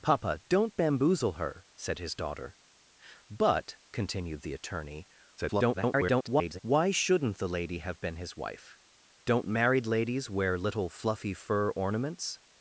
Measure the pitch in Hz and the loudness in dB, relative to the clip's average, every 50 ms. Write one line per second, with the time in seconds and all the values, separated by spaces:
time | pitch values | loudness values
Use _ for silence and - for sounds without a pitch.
0 | - - 151 127 - 95 78 78 _ _ 175 190 220 226 _ - 170 156 143 123 | 4 4 2 4 2 -2 -2 -2 _ _ 2 2 2 2 _ 0 2 2 4 4
1 | 135 165 190 - 127 101 85 80 82 69 - - - _ _ - - - 82 85 | 4 4 4 4 2 0 0 0 -4 -4 -6 -10 -20 _ _ -10 -4 -4 -4 -4
2 | 90 78 - - 87 76 73 - - - - _ _ _ _ _ _ _ _ _ | -4 -8 -6 -4 -4 -4 -4 -6 -10 -12 -14 _ _ _ _ _ _ _ _ _
3 | - - - - _ _ 104 110 214 190 98 78 - - - _ _ _ - - | -20 -20 -20 -20 _ _ -2 2 4 4 4 2 0 -6 -18 _ _ _ -4 -4
4 | 101 87 - 98 87 82 78 73 - 78 69 - - - 98 82 76 71 73 76 | -4 -2 -4 -6 -4 -6 -8 -6 -6 -8 -8 -8 -8 -8 -8 -6 -6 -8 -12 -12
5 | - _ _ - - - - - - 76 - 101 107 117 123 92 113 120 - 139 | -14 _ _ -20 -20 -20 -8 -6 -4 0 2 2 2 2 2 2 0 2 2 2
6 | 139 - 127 123 - 123 117 143 160 85 - 95 - 113 139 151 170 196 185 - | 4 4 2 2 2 2 0 0 0 0 -6 -8 0 2 2 4 4 2 2 0
7 | - - 185 175 143 113 95 - 98 90 87 87 85 80 87 82 87 95 87 _ | 2 2 2 2 2 0 0 0 -2 -2 0 -2 -2 -4 -6 -6 -6 -8 -8 _
8 | - 87 82 85 90 82 - - 64 53 50 - - - - - _ _ _ _ | -6 -6 -6 -6 -10 -10 -8 -8 -8 -8 -8 -12 -18 -20 -20 -20 _ _ _ _
9 | _ _ _ _ _ - 117 120 - - 107 113 117 123 131 131 117 110 113 113 | _ _ _ _ _ 2 2 2 2 0 0 2 4 4 4 4 2 2 0 0
10 | 117 113 123 135 131 120 98 98 95 92 92 90 92 104 - 113 95 85 - - | 0 0 -2 -4 -4 -2 -2 0 2 2 2 0 0 -2 0 0 -4 -4 -6 -4
11 | - 110 107 - - 104 92 - - - 107 104 104 104 - 92 95 98 104 110 | -2 -2 -2 -2 -4 -6 -6 -6 -4 -2 0 0 0 0 0 0 -2 0 0 -2
12 | 127 147 170 175 - - - - _ _ _ _ | -4 -4 -6 -8 -10 -10 -10 -12 _ _ _ _